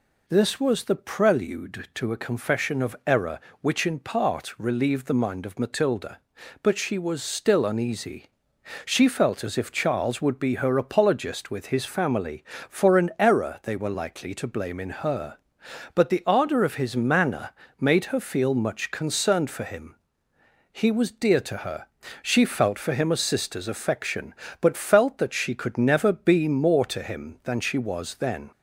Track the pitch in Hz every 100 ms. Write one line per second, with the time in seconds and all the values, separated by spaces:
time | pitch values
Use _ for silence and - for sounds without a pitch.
0 | _ _ _ 180 208 - 269 226 - 196
1 | - - 214 151 85 85 87 - - -
2 | 113 113 - 117 - 143 - 139 123 -
3 | - 127 85 78 - _ 143 160 175 156
4 | - 233 202 82 - - 110 120 139 135
5 | 127 123 110 92 98 - 120 - 147 110
6 | - - _ _ - - 208 196 - 196
7 | 170 156 - - - 196 104 110 120 110
8 | 87 76 _ _ _ _ - - - -
9 | 254 - 151 - 107 - 117 - 165 113
10 | 101 123 147 127 135 113 131 131 127 -
11 | 208 151 87 - - 101 - 135 - -
12 | 165 117 82 76 - - - - 196 185
13 | 175 - 214 170 76 - - 104 104 95
14 | 82 - 90 98 127 113 92 90 95 -
15 | 156 127 73 - _ _ - - - -
16 | 170 180 175 214 302 269 170 - 127 123
17 | 120 165 160 80 - _ - _ 135 175
18 | - 262 - - 131 131 107 - - -
19 | 156 - - 185 143 - 110 87 80 _
20 | _ _ _ _ _ _ _ - 220 220
21 | 226 _ 226 156 - 101 95 78 - _
22 | - - - 240 247 - 104 101 - 135
23 | 160 165 - 127 - 92 98 110 - 139
24 | - - - - - - 170 - - 208
25 | 262 - 147 - - 120 120 113 123 151
26 | 214 180 - 175 156 135 160 156 123 110
27 | 90 85 76 80 - 120 - 139 110 87
28 | 85 - 135 82 71 _